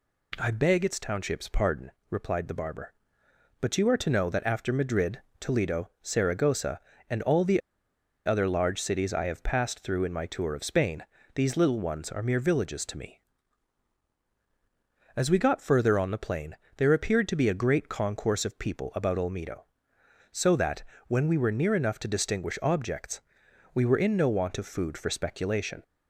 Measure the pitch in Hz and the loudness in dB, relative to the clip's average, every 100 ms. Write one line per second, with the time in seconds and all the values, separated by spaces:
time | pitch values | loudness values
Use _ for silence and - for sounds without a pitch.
0 | _ _ _ - 117 110 151 180 190 - | _ _ _ -6 -4 0 2 4 0 -4
1 | - 104 - 82 - - 101 73 65 _ | -6 -6 -4 -6 0 2 2 0 -8 _
2 | _ 98 - 87 85 85 80 76 - _ | _ -8 -2 -4 -2 -6 -6 -8 -14 _
3 | _ _ _ _ _ _ 123 - 214 247 | _ _ _ _ _ _ -2 2 2 2
4 | - 110 90 - 113 113 - 131 135 110 | 2 2 2 0 -2 -2 0 0 2 2
5 | 87 117 _ _ - 123 92 85 90 _ | 0 -2 _ _ -2 0 0 -2 -4 _
6 | - 120 92 92 147 131 69 - _ _ | -4 0 2 2 0 0 -4 -8 _ _
7 | _ 117 123 156 185 196 _ _ _ _ | _ -4 2 2 4 0 _ _ _ _
8 | _ _ - 107 95 90 90 92 - 95 | _ _ -2 2 2 2 2 0 -2 -2
9 | 95 92 87 80 - 127 120 - - 92 | 0 -2 -4 -4 -2 -2 -2 -6 -4 -2
10 | 90 87 82 - 85 73 - 170 117 78 | 0 -2 -6 -4 -4 -4 -2 0 0 -4
11 | - _ _ - 135 160 165 117 85 78 | -14 _ _ -2 -2 2 2 2 -4 -6
12 | 76 - 113 123 143 156 92 71 - 73 | -8 -6 -2 0 0 0 -2 -6 -10 -10
13 | - _ _ _ _ _ _ _ _ _ | -14 _ _ _ _ _ _ _ _ _
14 | _ _ _ _ _ _ _ _ _ _ | _ _ _ _ _ _ _ _ _ _
15 | _ - 131 185 262 - - 131 113 104 | _ -4 2 4 4 2 2 4 6 4
16 | 92 107 - 85 76 - _ - 139 156 | 2 -4 -4 -6 -6 -14 _ 0 4 4
17 | - 220 208 160 117 92 120 143 - - | 4 0 2 2 2 2 2 2 -2 -4
18 | 104 104 113 104 101 - 107 85 67 - | -2 0 0 0 -2 -4 -6 -6 -6 -2
19 | 95 92 90 95 80 - _ _ _ _ | -2 0 -2 -4 -8 -12 _ _ _ _
20 | _ _ _ - 180 160 78 73 - - | _ _ _ 0 2 4 2 -2 -12 -20
21 | _ 120 156 165 120 107 180 208 117 - | _ 2 2 2 2 2 0 2 0 -4
22 | 110 101 - 101 85 - 135 165 117 - | -4 -2 -2 -2 -4 -2 0 0 -2 -8
23 | - - _ _ _ _ _ 127 123 131 | -8 -14 _ _ _ _ _ 0 4 4
24 | 202 202 143 104 92 - 98 - 82 - | 4 4 2 2 0 -4 -6 -4 -4 -4
25 | - - 80 - 92 107 - - _ _ | -6 -4 -6 -4 -2 -2 -4 -12 _ _